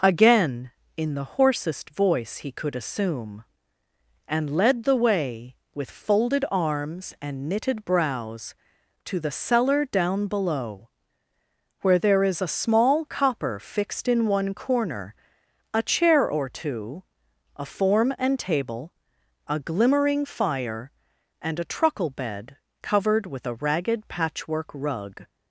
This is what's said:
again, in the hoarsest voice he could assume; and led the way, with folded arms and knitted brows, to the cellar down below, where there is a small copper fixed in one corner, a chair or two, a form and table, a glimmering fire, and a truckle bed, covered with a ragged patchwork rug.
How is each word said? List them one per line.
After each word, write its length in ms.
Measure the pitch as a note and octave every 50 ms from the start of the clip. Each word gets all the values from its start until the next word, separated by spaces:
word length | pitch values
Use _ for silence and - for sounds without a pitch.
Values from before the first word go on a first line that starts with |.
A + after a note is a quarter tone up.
again, 680 | - G3 F3+ D3+ G#3+ A#3 A#3+ A3 F3+ C#3+ B2 A#2+ B2 B2+ _ _ _ _ _
in 160 | - D#3+ D#3 C#3+
the 220 | C#3+ C#3 - -
hoarsest 540 | - C4+ C4 B3+ - - E3+ D3 - - -
voice 460 | - - G3+ F#3+ E3 B2+ A2+ - -
he 140 | - - C#3+
could 240 | - - - D3 C3
assume; 680 | B2+ - - - - G3+ F#3 D#3 B2 A2+ G#2+ G2+ G#2+ - _ _ _ _ _ _ _ _ _ _ _ _ _ _ _ _
and 280 | - D3+ D#3+ D#3 C#3+ C#3+
led 280 | D#3+ G3+ B3 C4+ A#3 A3
the 120 | C#4 C4+
way, 600 | A#3+ A#3 A#3 G#3 F3 D3 B2+ A#2 A2+ A#2 B2+ - _ _ _ _
with 160 | C#3+ C3+ -
folded 520 | - - - - G#3 G#3 A#3 A#3+ C4+ C#4 C4+ -
arms 640 | - F#3 E3+ D#3 D3+ D3 D3 D3+ E3 F#3 F#3 - - _
and 260 | D3+ D3 C#3 C3+ C3+
knitted 380 | D3+ F#3 G#3+ - C4 B3+ A3 -
brows, 720 | - F#3 F3 D#3+ C#3+ C3+ B2 A2+ A2 A2+ A2+ - - - _ _ _ _ _ _ _ _ _ _
to 140 | - - F3
the 120 | D3 D3
cellar 540 | - - - - A#3+ A#3 B3 C4+ C#4+ D4 D4
down 400 | - - F#3+ F3 F3+ F#3+ G3+ G#3
below, 640 | F#3+ G#3 G3+ G3 F3+ D#3 C#3 B2 A2+ G#2 F#2+ A2+ _ _ _ _ _ _ _ _ _ _ _ _ _ _ _ _ _ _ _
where 180 | - F#3+ F3+ F3+
there 240 | - G#3 G3+ F#3+ G3
is 180 | G3 F3+ -
a 60 | F#3+
small 580 | E3 - - - A3+ A3 A3 A#3 C4 C#4+ D#4+ D#4
copper 540 | _ - - C#4 C4+ A#3 _ - C3 G#2+ G2+
fixed 480 | - - - - - - - - -
in 200 | B3 A#3+ A#3 A3+
one 260 | G#3+ G3 G3 G3 G3 G3
corner, 600 | - - - B3+ A#3+ A3+ F3 B2+ G#2 F#2 G2 - _ _ _ _ _ _ _ _ _ _ _
a 120 | - A3 A3+
chair 460 | - - - E4+ E4+ D#4+ D4 A3+ -
or 200 | - D#3 C#3 C3
two, 540 | - - - D#3 B2+ A2+ G#2 A2 C#3 F#3 - _ _ _ _ _ _ _ _ _ _
a 100 | - C#3+
form 480 | - - - F#3+ F#3+ G3+ G#3+ A#3 C4 C4
and 220 | - B3+ C4 C4+ B3+
table, 520 | - - E3+ C#3+ C3+ B2+ A#2 A#2 C#3+ E3+ _ _ _ _ _ _ _ _ _ _ _
a 120 | - D3 D#3
glimmering 680 | C#3 - D#3+ F3+ A3+ C4 C#4 C#4+ C#4+ C#4+ C#4+ C#4+ D4
fire, 680 | - - - A3 E3 C#3+ C3 B2+ A#2 A2 A2+ B2 C#3 _ _ _ _ _ _ _ _ _ _
and 180 | - E3 D#3 E3
a 60 | E3+
truckle 440 | _ - - E4 D#4 - - F#3 D3
bed, 480 | - - C3 A2+ G#2 G2+ G#2+ - - _ _ _ _ _
covered 440 | - - G#3+ G3+ F#3+ G#3+ G#3+ A3 G3+
with 180 | F#3 C#3 B2+ -
a 100 | B2+ A#2
ragged 520 | A2+ D3 D3 D3+ E3+ F3+ - A3+ A3 -
patchwork 640 | _ - F3+ E3 D#3+ _ - - - D#3 D#3 D#3 - -
rug. 520 | C#3 C#3 D3 C3 G#2+ G2+ G2+ F#2+ - G2+ _ _ _ _ _